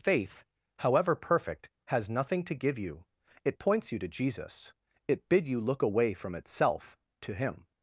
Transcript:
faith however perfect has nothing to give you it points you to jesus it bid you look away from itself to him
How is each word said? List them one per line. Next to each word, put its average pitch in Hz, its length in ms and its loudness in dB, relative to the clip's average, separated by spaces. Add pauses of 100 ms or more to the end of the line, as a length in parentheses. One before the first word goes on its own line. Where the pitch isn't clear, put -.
faith 131 400 0 (360)
however 151 360 4
perfect - 540 -2 (180)
has 110 220 0
nothing 139 360 -2
to 170 100 -4
give 131 220 -2
you 87 280 -8 (400)
it - 140 0
points 208 320 0
you 110 80 -4
to 92 80 -4
jesus 98 680 -6 (340)
it - 220 0
bid 175 180 4
you 127 140 -2
look 127 220 0
away 110 300 2
from 92 220 -8
itself - 600 -2 (240)
to - 120 -8
him 98 340 -6 (160)